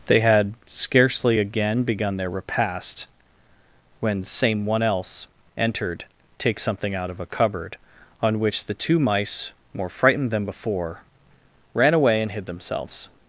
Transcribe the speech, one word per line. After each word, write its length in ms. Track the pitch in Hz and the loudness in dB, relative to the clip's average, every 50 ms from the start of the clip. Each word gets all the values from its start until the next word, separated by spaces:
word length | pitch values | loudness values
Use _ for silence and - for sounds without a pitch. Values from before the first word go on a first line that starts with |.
| - | 2
They 120 | - 120 113 | 4 2 4
had 340 | 113 113 110 104 104 101 113 _ _ | 6 6 6 4 4 2 -4 _ _
scarcely 720 | - - - - - - 131 127 131 - - - 120 117 110 | -10 -4 -4 -4 4 6 6 6 6 2 0 2 2 2 2
again 440 | 104 101 113 110 104 107 110 123 123 | 0 0 0 0 0 0 0 0 0
begun 320 | 123 110 101 107 101 98 | 0 0 0 -2 -2 -2
their 140 | 95 92 90 | -2 -4 -4
repast 760 | 90 95 - - - - 113 98 90 90 - - - - - _ _ _ _ _ _ _ _ _ _ _ _ _ _ _ _ _ _ _ | -4 -6 -8 -4 -2 -2 -2 -2 -2 -6 -6 -6 -6 -6 -10 _ _ _ _ _ _ _ _ _ _ _ _ _ _ _ _ _ _ _
when 240 | - 110 101 98 92 | -2 -2 -2 -2 -2
same 400 | - - - 135 113 107 104 104 | -2 0 2 2 2 2 0 -2
one 180 | 104 110 110 | 0 0 0
else 440 | 113 110 101 92 92 - - - - _ _ _ _ _ _ 110 | 2 0 0 0 -2 -6 -8 -8 -10 _ _ _ _ _ _ -2
entered 480 | 113 113 110 - 113 90 85 - - _ _ _ _ _ _ _ | -2 -2 -2 -2 -4 -4 -6 -8 -12 _ _ _ _ _ _ _
take 200 | - 120 107 - | -2 -2 0 0
something 360 | - 120 104 - - 101 98 | -2 -2 -2 -2 -4 -4 -4
out 160 | 92 90 92 | -4 -6 -6
of 100 | 90 95 | -6 -8
a 60 | 87 | -10
cupboard, 500 | - - - 120 107 104 87 82 90 - - - _ - - - _ _ _ | -12 0 0 0 0 0 -6 -10 -10 -14 -18 -20 _ -20 -20 -20 _ _ _
on 180 | - 110 110 107 | 0 0 2 2
which 260 | 110 107 - - - | 0 0 0 -2 -6
the 80 | - 104 | -6 -6
two 240 | - - - 165 165 | -4 0 2 2 2
Mice, 540 | 147 110 101 101 104 - - - - - - _ _ _ - | 4 2 2 0 0 -2 -4 -4 -6 -8 -14 _ _ _ -8
more 160 | 117 92 90 | -6 -6 -6
frightened 400 | - - - 131 127 135 139 117 | -2 2 4 4 4 4 -2 0
than 160 | 110 107 101 | 0 -2 -2
before, 560 | 98 95 - - 113 101 90 85 82 - - - _ _ _ _ _ _ _ _ _ _ _ _ _ _ | -4 -6 -6 -4 -4 -2 -2 -4 -4 -8 -12 -18 _ _ _ _ _ _ _ _ _ _ _ _ _ _
ran 200 | 117 123 147 165 | 2 4 4 4
away 280 | 165 143 120 110 110 | 4 4 4 4 4
and 100 | 110 104 | 0 -2
hid 140 | 98 110 92 | -4 -6 -8
themselves. 640 | 90 87 87 - - - 76 65 - - - - - _ _ _ | -8 -8 -8 -6 -4 -4 -4 -6 -8 -10 -12 -12 -14 _ _ _